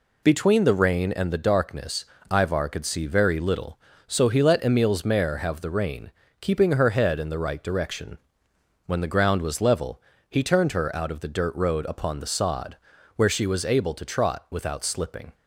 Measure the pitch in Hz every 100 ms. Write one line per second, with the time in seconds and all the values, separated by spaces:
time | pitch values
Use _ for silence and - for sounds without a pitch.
0 | _ _ 151 151 196 220 165 95 92 87
1 | 92 - 92 80 92 98 - 76 78 -
2 | - _ _ 98 92 78 73 87 76 -
3 | 78 95 101 80 87 90 - - _ _
4 | _ - 120 135 147 170 - 120 113 95
5 | 107 110 82 73 87 80 85 95 92 62
6 | - _ _ _ - 190 190 135 123 117
7 | 104 78 78 80 80 76 - 92 80 -
8 | - - _ _ _ _ _ _ - 87
9 | 85 95 98 98 82 73 113 104 64 -
10 | _ _ _ 139 135 180 170 90 78 80
11 | 80 78 82 78 85 76 90 78 76 -
12 | 82 73 69 - 95 67 - - _ _
13 | _ - 107 - 101 95 82 131 87 78
14 | - - 104 - _ 87 78 71 - -
15 | 85 - 73 _